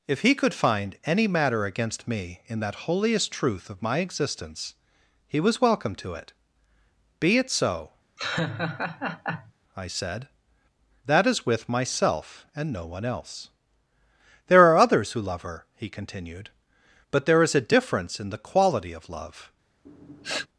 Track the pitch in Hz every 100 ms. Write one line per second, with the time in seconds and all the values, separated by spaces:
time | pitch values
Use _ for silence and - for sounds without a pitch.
0 | - 135 226 277 262 - 135 104 101 -
1 | - 185 220 170 143 113 101 110 113 -
2 | - 110 87 90 - 110 107 - - 180
3 | 220 220 - - 139 95 - 101 113 139
4 | 185 - 143 - 82 78 - - _ _
5 | _ _ _ 151 190 226 240 214 - 90
6 | 98 80 - _ _ _ _ _ _ _
7 | _ _ 160 240 254 - 110 87 76 _
8 | _ - - - 165 - 165 - 185 -
9 | 240 170 - 165 - _ _ - 92 -
10 | 92 104 135 _ _ _ _ _ _ _
11 | - 156 220 233 - 113 - 123 127 -
12 | 180 78 - - _ 147 156 98 82 90
13 | 120 101 - - - _ _ _ _ _
14 | _ _ _ _ _ 180 175 165 233 170
15 | 104 120 98 87 98 82 _ _ 107 -
16 | 101 101 85 85 - _ _ _ _ _
17 | _ 143 151 160 165 147 117 254 - 110
18 | 85 - 104 104 - 190 190 127 87 82
19 | - 80 80 - - _ _ _ - -
20 | - - - - -